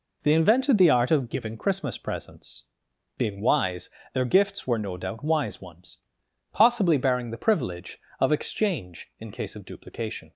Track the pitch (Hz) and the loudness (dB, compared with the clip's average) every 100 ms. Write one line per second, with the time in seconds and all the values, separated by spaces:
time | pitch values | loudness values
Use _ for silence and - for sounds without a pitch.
0 | _ _ 147 160 165 254 262 208 175 123 | _ _ 2 4 4 2 4 4 6 4
1 | 123 151 120 135 110 110 202 185 127 - | 4 0 0 -4 -6 -4 -2 -2 -4 -4
2 | - 90 - 82 - - _ _ _ _ | -4 -4 -6 -12 -10 -10 _ _ _ _
3 | _ - 113 98 110 143 95 90 - - | _ -2 -2 0 0 2 0 -4 -8 -12
4 | - 131 127 190 202 - - 113 104 90 | -6 -2 4 4 4 -4 -2 0 0 -4
5 | 92 110 143 156 113 - 90 82 - - | -4 -4 -2 0 -2 -6 -14 -14 -18 -18
6 | _ _ _ _ _ - 233 - 175 147 | _ _ _ _ _ 4 4 4 2 4
7 | 131 127 120 113 - 190 107 87 - - | 2 0 -2 -2 0 2 0 -4 -10 -14
8 | _ - 135 147 - - 214 147 90 87 | _ -2 0 0 -2 -2 -2 -2 -8 -14
9 | - _ 113 95 107 104 95 90 - - | -18 _ -10 -6 -6 -6 -10 -12 -10 -6
10 | 110 - - | -6 -6 -12